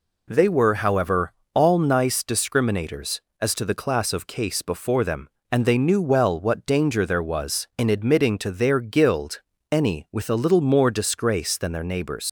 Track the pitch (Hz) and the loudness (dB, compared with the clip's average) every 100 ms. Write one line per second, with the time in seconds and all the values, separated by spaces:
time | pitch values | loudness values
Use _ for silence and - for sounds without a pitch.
0 | _ _ _ 117 202 156 113 104 104 98 | _ _ _ 2 4 4 2 2 0 0
1 | 90 92 85 _ _ 127 160 180 151 131 | 0 0 -2 _ _ 2 4 4 4 2
2 | 127 - - 117 - 139 120 98 80 73 | 2 -2 -4 -4 0 0 0 -2 -4 -10
3 | 78 - _ _ 110 - 101 101 - 123 | -8 -10 _ _ -6 -4 -4 -4 -2 -2
4 | 101 87 - - 104 - - 87 - 127 | -2 -6 -8 -6 -6 -6 -6 -6 -2 0
5 | 92 73 65 _ _ 120 117 120 143 202 | 0 -4 -10 _ _ 0 2 2 2 0
6 | 160 131 113 82 101 117 - 139 156 113 | 2 2 2 2 -2 -2 0 0 2 0
7 | 90 87 80 78 71 - - - 117 101 | 0 -2 -2 -4 -4 -8 -8 -4 0 0
8 | 113 156 131 101 104 92 123 135 113 147 | 2 2 2 0 -6 -2 0 0 0 2
9 | 147 80 73 - _ _ _ 151 131 78 | 4 2 -4 -14 _ _ _ 0 0 -2
10 | - 107 - 113 139 180 139 139 127 107 | -6 -8 -2 -2 2 2 4 4 4 0
11 | - - 117 101 - - 90 82 85 90 | -4 -2 -2 -2 -4 -4 -4 -4 -4 -4
12 | 76 64 - | -4 -8 -8